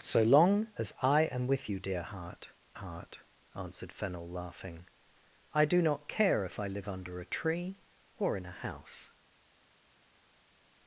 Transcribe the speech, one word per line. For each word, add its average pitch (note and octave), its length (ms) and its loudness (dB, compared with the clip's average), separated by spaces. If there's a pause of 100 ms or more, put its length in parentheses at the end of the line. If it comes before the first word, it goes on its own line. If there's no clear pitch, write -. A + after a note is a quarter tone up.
"So A2+ 200 6
long F#3 540 6
as - 160 -2 (100)
I C#3+ 200 6
am B2+ 220 0
with C3 240 0
you, G2 140 -2
dear F2+ 220 -2
heart F2+ 480 -10 (220)
heart," - 500 -10 (340)
answered F2+ 360 -6
Fennel, F2+ 380 -6
laughing, F2 580 -8 (680)
"I D3+ 100 6
do F3 160 2
not D3+ 260 0
care D3 380 2
if - 140 -8
I G#2 80 -2
live G2 200 -4
under F#2 320 -6
a F2 60 -8
tree F3 540 -4 (400)
or D3+ 180 0
in F#2 80 -6
a F#2 60 -10
house. - 600 -10 (1800)